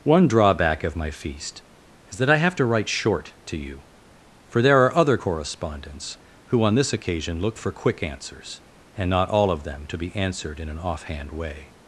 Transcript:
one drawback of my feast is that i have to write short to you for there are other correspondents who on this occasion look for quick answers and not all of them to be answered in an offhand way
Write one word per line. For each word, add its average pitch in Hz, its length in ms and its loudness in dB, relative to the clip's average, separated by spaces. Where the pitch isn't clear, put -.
one 160 240 6
drawback 92 560 4
of 80 120 -4
my 78 160 -6
feast - 500 -12
is - 100 -16
that 131 120 0
i 151 80 6
have 175 180 0
to 139 100 2
write 113 240 2
short - 440 -2
to - 120 -8
you 69 260 -10
for - 180 0
there 135 200 8
are 127 120 2
other 147 220 4
correspondents 76 1000 -8
who 117 180 2
on 107 120 4
this 135 180 2
occasion 85 480 -4
look 110 160 -4
for - 160 -6
quick - 280 -2
answers - 600 -12
and 90 120 -2
not 92 200 2
all 104 220 4
of 78 120 -4
them 73 240 -12
to - 100 -8
be 87 180 -8
answered 92 460 -6
in 80 80 -8
an 78 100 -10
offhand 78 540 -8
way 78 400 -10